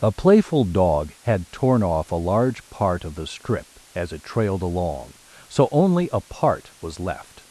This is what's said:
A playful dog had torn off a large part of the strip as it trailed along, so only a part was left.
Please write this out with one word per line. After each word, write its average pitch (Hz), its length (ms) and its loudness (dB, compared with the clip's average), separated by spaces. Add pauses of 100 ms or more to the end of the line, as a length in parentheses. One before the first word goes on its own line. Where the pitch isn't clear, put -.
A 107 80 4
playful 185 520 4
dog 82 580 2
had 98 300 -2
torn 127 320 2
off 80 280 -2
a 85 120 -2
large 113 480 0
part 90 340 -2
of 80 80 -10
the 78 140 -10
strip - 520 -8 (140)
as 87 180 -6
it 80 120 -12
trailed 98 400 -2
along, 87 500 -4 (340)
so - 240 2
only 175 400 2
a 104 100 -2
part - 500 -2 (100)
was 80 180 -10
left. - 400 -10 (120)